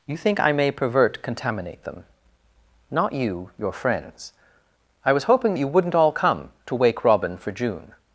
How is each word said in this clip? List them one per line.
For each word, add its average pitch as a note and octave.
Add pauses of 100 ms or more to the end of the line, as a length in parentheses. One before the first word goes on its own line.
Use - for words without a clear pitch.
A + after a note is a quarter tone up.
"You D3
think G#3
I D3+
may C#3+
pervert B2+
contaminate G#2+
them" - (840)
"Not E3
you G2
your G2
friends" - (720)
"I C3+
was C#3
hoping A#3+
that E3+
you C#3
wouldn't F3
all D#3+
come B2 (160)
to -
'Wake A#2+
Robin' F2+
for G#2
June." G2+ (200)